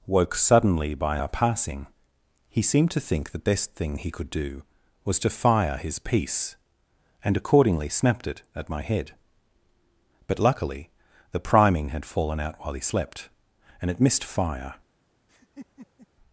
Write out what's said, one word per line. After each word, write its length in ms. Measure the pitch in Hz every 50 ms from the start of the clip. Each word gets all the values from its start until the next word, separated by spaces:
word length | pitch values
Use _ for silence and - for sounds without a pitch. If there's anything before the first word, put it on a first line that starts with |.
| _
Woke 260 | - 95 95 90 - -
suddenly 600 | - - - 120 117 117 104 87 80 76 76 76
by 240 | 71 80 76 76
our 100 | 71 71
passing, 600 | 73 - - 120 120 113 95 - 80 69 69 67 - _ _ _ _ _ _ _ _ _ _ _ _
he 120 | _ 117
seemed 280 | 104 - - 143 160 165
to 100 | - 143
think 300 | - - 92 76 73 -
the 80 | - -
best 360 | _ 101 101 92 - - _
thing 220 | - 85 76 73
he 140 | 71 - 80
could 200 | - - 76 69
do 320 | - 80 73 69 67 69 - _ _ _ _ _ _ _ _
was 160 | 101 95 -
to 100 | - -
fire 480 | - - - 120 113 110 95 76 69
his 220 | 65 - 80 76 -
piece; 560 | _ - - 104 71 - - - - - - _ _ _ _ _ _ _ _ _ _ _ _ _ -
and 120 | 104 98
accordingly 540 | 95 - - - 143 135 113 87 78 76 73
snapped 360 | - - - 123 120 - -
it 180 | 76 71 - _ _ _
at 140 | 78 78 -
my 120 | 80 76
head; 300 | 71 - 110 95 73 - - _ _ _ _ _ _ _ _ _ _ _ _ _ _ _ _ _ _ _ _ _ _ -
but 100 | 95 -
luckily, 500 | 101 123 131 - 85 73 69 69 76 _ _ _ _ _ _ - _ _ -
the 80 | 90
priming 480 | - - - 110 107 101 90 78 73 69
had 160 | 71 76 -
fallen 340 | - - - 80 76 78 78
out 160 | 76 78 - -
while 140 | - 73 69
he 60 | 65
slept, 480 | - - - 98 73 - - - - - _ _ _ _ _ _ _ _ - -
and 100 | - 87
it 80 | 90 -
missed 240 | 127 135 - - -
fire. 520 | - - - 92 80 71 64 65 67 - - _ _ _ _ _ _ _ _ _ _ _ _ _ _ _ 285 - _ _ - 254 _ _ _ 233 _ _ _ _ _